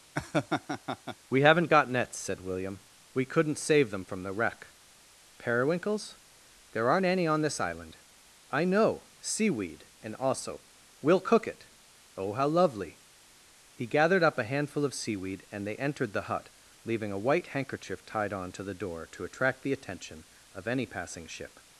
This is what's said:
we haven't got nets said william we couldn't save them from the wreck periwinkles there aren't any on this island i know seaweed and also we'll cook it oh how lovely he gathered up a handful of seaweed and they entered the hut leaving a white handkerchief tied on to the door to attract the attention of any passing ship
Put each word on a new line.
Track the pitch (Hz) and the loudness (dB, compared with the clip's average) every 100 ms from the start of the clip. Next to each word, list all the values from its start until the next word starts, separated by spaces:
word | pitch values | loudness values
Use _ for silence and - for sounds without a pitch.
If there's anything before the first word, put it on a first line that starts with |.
| - - - 156 123 143 - 135 - 127 - - - | -6 -8 -2 -4 -2 -4 -4 -8 -6 -8 -10 -14 0
we | 127 | 6
haven't | 143 160 160 | 8 8 6
got | 156 123 | 6 6
nets | 127 110 - | 0 -2 -4
said | - 92 | -6 -6
william | 92 92 95 98 - - - | -4 -4 -4 -8 -14 -20 -6
we | 131 131 | -4 0
couldn't | 165 156 143 | 2 2 -2
save | - 151 120 | 2 4 4
them | 98 90 | -2 -8
from | 95 | -8
the | 95 | -6
wreck | 98 113 - - - - - - - - - | -2 -2 -2 -20 -20 -20 -20 -20 -20 -20 -10
periwinkles | - 120 135 175 202 208 - - - - - - - | -2 0 2 0 -2 -4 -6 -16 -20 -20 -20 -20 -8
there | 110 117 | 0 2
aren't | 175 185 | 4 4
any | 185 165 | 2 2
on | 156 | 2
this | 151 - | 0 -2
island | 92 82 82 - - - - - - | -4 -6 -14 -20 -20 -20 -20 -20 -4
i | 135 | 0
know | 180 196 202 90 - - | 2 4 2 0 -10 -12
seaweed | - - 214 123 87 76 - - | -8 0 2 2 -4 -8 -20 -12
and | 113 107 | -12 -2
also | 131 123 - - - - - - | -2 -2 -6 -12 -16 -20 -20 -2
we'll | 139 180 | 4 4
cook | - 226 - | 6 2 2
it | - - - - - - - | -10 -18 -20 -20 -20 -14 -6
oh | 98 | -4
how | 110 143 | 0 2
lovely | 165 180 107 82 - - - - - - - - | 4 4 2 -8 -10 -20 -20 -20 -20 -20 -20 -20
he | - 117 | -10 0
gathered | 147 165 190 | 4 4 6
up | 160 - | 4 2
a | |
handful | 107 143 147 151 143 | -2 -2 -2 -2 -2
of | |
seaweed | - - 101 95 95 - | -2 -4 -4 -4 -8 -8
and | 104 101 | -6 -6
they | 107 | -2
entered | 139 147 123 | -4 -2 -4
the | 101 | -4
hut | 95 95 - - - - | -4 -6 -6 -20 -20 -14
leaving | 110 113 107 | -4 -4 -2
a | 98 | -2
white | 113 170 - | 0 0 0
handkerchief | 139 131 107 - 92 - | -6 -6 -10 -10 -12 -4
tied | 113 104 | -2 -2
on | 98 90 | -2 -6
to | 87 | -8
the | 98 | -10
door | 92 101 82 78 | -6 -8 -8 -12
to | - | -10
attract | 90 - 131 127 | -12 -2 -2 -2
the | 139 | -6
attention | 135 - 90 - 78 - - - | -6 -6 -12 -14 -16 -20 -20 -16
of | 98 104 | -10 -4
any | 131 113 | -4 -4
passing | 98 85 90 80 | -8 -10 -12 -14
ship | - 71 - - | -14 -14 -16 -20